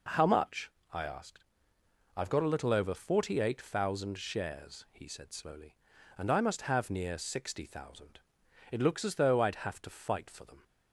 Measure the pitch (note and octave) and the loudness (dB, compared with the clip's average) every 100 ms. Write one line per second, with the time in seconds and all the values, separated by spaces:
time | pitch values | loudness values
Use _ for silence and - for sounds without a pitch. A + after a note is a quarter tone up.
0 | - - D#3+ G#3+ - - - _ _ E2 | -2 4 6 6 2 -6 -12 _ _ -6
1 | D2+ C2+ - _ _ _ _ _ _ _ | -6 -8 -14 _ _ _ _ _ _ _
2 | _ - G2 C#3+ D#3+ D#3 B2 G#2+ F#2+ F2+ | _ -6 0 2 2 2 4 4 2 -4
3 | - G3 - - A2 B2+ - G#2 G2 G2+ | 0 0 2 0 0 -2 -4 0 0 0
4 | G2 F#2+ - A2 E2+ C#2+ D2 - - - | -4 -6 -4 -4 -4 -6 -14 -18 -20 -18
5 | D2+ - C#2+ - D#2+ D2+ D2+ _ _ - | -14 -14 -12 -12 -12 -14 -18 _ _ -20
6 | - - G2 D#3+ A3+ - - C3 - F#2+ | -20 -6 2 2 2 0 2 2 2 -2
7 | F2+ E2+ - C3+ - - D2+ D2+ C2+ - | -2 -4 -4 -6 -6 -10 -10 -12 -14 -16
8 | C#2+ - _ _ _ - - A#2 C#3+ E3 | -20 -20 _ _ _ -20 -8 2 2 2
9 | G#3+ - C#3 B2 A2 - G2+ - - - | -4 2 4 6 4 2 -6 -8 -14 -10
10 | - F#2+ - - - C#2+ _ _ _ | -4 -4 -4 -20 -20 -20 _ _ _